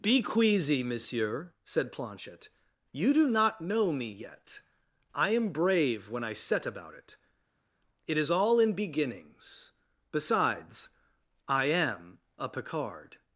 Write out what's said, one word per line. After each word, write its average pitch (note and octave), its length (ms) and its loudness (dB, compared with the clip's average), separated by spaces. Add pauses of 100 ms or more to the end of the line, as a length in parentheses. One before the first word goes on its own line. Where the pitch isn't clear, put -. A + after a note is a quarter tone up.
"Be A3+ 220 4
queasy, F#3+ 600 4
monsieur," A#2+ 680 -2 (100)
said B2+ 280 -2
Planchet; G2+ 580 -10 (420)
"you F#3+ 200 2
do D4+ 160 6
not A3 320 2
know F#3+ 320 0
me B2 180 -4
yet. G2 540 -14 (520)
I E3 160 0
am A3+ 200 0
brave D3 580 0
when A#2+ 160 -6
I A2 100 -6
set - 320 0
about F2+ 280 -10
it. - 220 -20 (920)
It D#3+ 80 0
is D3+ 140 0
all G#3 280 4
in A3+ 140 4
beginnings. C#3 1000 -6 (380)
Besides, D3 800 0 (580)
I C3+ 180 2
am A2 540 -2 (180)
a C3 100 -6
Picard." A#2 680 -8 (180)